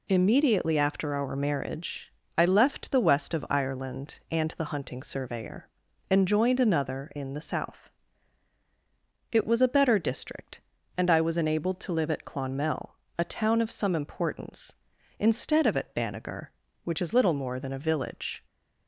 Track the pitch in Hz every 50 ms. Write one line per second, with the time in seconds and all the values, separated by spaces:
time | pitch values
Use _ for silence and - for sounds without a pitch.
0 | _ - 196 185 180 196 226 277 311 262 220 180 - 160 160 147 147 147 - -
1 | - 147 143 143 143 135 139 139 143 147 147 139 - - 143 156 165 - - -
2 | - _ _ _ _ _ _ - 170 175 190 202 233 - - - - - - 254
3 | 214 170 143 147 - - - 151 - - 139 143 135 135 135 127 131 131 127 135
4 | 139 139 - - _ _ 160 160 156 156 - - 156 - - 143 135 - 123 127
5 | 131 - - 135 131 127 120 117 110 - - - - _ _ _ _ _ _ _
6 | _ _ 190 196 190 175 208 208 226 247 254 247 254 220 180 147 139 - 131 135
7 | 139 - - 143 139 135 139 151 - - - 156 - - - - - - _ _
8 | _ _ _ _ _ _ _ _ _ _ _ _ _ _ _ _ _ _ _ _
9 | _ _ _ _ _ _ - 226 - - 233 226 254 254 - 277 277 254 226 190
10 | - - - - - - - - - _ - - _ _ _ _ _ _ _ -
11 | 180 175 165 160 160 165 160 170 156 156 156 156 160 185 185 - - - 175 160
12 | 160 156 156 - - - - 139 135 131 135 135 147 160 131 - - - _ _
13 | _ _ _ - - - - - 214 220 226 226 233 220 - - - 190 180 156
14 | 147 - - - 175 156 - - - - - - - - - _ _ _ _ _
15 | _ _ _ _ - 226 220 - - - 302 320 302 240 160 139 - _ _ 120
16 | 120 107 113 - - - 98 101 151 - _ _ _ _ _ _ _ 170 165 -
17 | 180 156 214 247 240 185 151 143 139 127 127 127 143 131 135 135 151 160 160 147
18 | - - - _ - - - - _ _ _ _ _ _ _ _ _